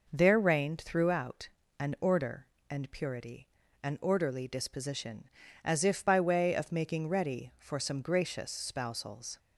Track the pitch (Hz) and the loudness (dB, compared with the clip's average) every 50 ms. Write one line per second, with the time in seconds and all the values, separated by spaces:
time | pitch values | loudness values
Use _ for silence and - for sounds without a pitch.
0 | _ _ - 139 175 185 208 226 202 180 160 147 143 147 165 156 - - - 170 | _ _ 2 6 6 8 8 8 6 4 4 4 2 -2 -4 -6 -8 -2 0 2
1 | 170 175 180 160 127 123 - _ - - _ _ _ _ _ - 143 143 143 - | 2 4 2 0 -2 -6 -10 _ -16 -16 _ _ _ _ _ -4 -4 -4 -2 0
2 | - 185 185 170 139 117 - 131 - _ _ _ _ _ 147 143 139 - - - | 2 2 2 2 0 -2 -6 -10 -14 _ _ _ _ _ -8 -8 -6 -8 -8 -6
3 | 156 139 127 120 120 120 120 135 131 _ _ _ _ _ _ _ - 143 143 - | -6 -6 -6 -8 -10 -12 -16 -16 -20 _ _ _ _ _ _ _ -4 -4 -4 -2
4 | - 180 190 190 170 139 127 131 127 127 - 127 - - - 139 131 143 139 - | 2 2 2 2 2 0 -2 -4 -6 -4 -6 -6 -6 -6 -8 -6 -6 -4 -6 -6
5 | - 117 110 - - - _ - - - - - - - 165 147 170 202 190 - | -8 -8 -10 -12 -16 -20 _ -20 -20 -20 -20 -8 -2 0 0 4 4 2 2 2
6 | - 202 190 190 175 175 175 175 175 180 180 - 156 - 170 165 160 160 170 160 | 4 4 4 6 6 4 4 4 4 2 2 0 -2 -2 -2 -2 -2 -2 -4 -4
7 | 160 156 180 196 180 143 127 120 123 123 _ _ - - 151 135 - - 143 139 | -2 -2 -2 -2 -2 -2 -4 -6 -8 -12 _ _ -10 -8 -6 -4 -4 -4 -4 -6
8 | 123 156 175 180 175 - - - - - - - - - - 135 123 117 117 - | -2 0 0 0 0 0 -6 -8 -8 -8 -8 -8 -10 -8 -6 -6 -6 -4 -6 -8
9 | - 107 104 113 117 - - _ _ _ _ | -10 -10 -14 -12 -14 -14 -14 _ _ _ _